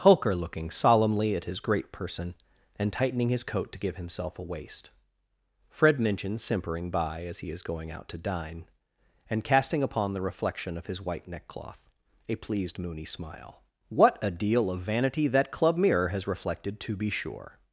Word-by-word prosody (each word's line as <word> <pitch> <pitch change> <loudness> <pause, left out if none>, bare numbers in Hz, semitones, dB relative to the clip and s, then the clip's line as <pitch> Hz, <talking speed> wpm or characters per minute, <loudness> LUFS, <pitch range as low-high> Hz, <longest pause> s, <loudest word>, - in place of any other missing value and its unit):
Hulker 180 - +8
looking 80 -1 -5
solemnly 110 0 +5
at 85 - -4
his 90 +1 -5
great - - 0
person, 85 +1 -6 0.4
and 100 0 -1
tightening 125 +1 +1
his 125 0 +1
coat - - -3
to - - -11
give - - -3
himself 85 -1 -5
a - - -7
waist. - - -7 0.8
Fred 155 -3 +6
Minchin 105 -1 0
simpering 90 -6 -2
by 85 -1 -2
as 85 - -8
he 85 - -7
is 85 +3 -8
going 80 -2 -7
out 80 - -12
to - - -8
dine, 85 -2 -6 0.6
and 110 0 -1
casting 135 +2 +4
upon 105 -6 0
the 95 - -3
reflection 95 -1 -3
of 85 - -10
his 95 -1 -6
white 90 -4 -6
neckcloth 65 - -13 0.4
a - - -1
pleased 95 -6 -4
moony 85 -3 -7
smile. - - -8 0.3
What - - +7
a 100 - 0
deal 105 +4 +2
of 90 - -4
vanity 125 +10 +1
that 135 0 +3
Club 165 +1 +3
mirror 135 - +4
has 95 0 -4
reflected, 100 +1 -4
to 110 +3 -4
be 105 +2 -2
sure! - - -6
100 Hz, 180 wpm, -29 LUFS, 85-115 Hz, 0.8 s, Hulker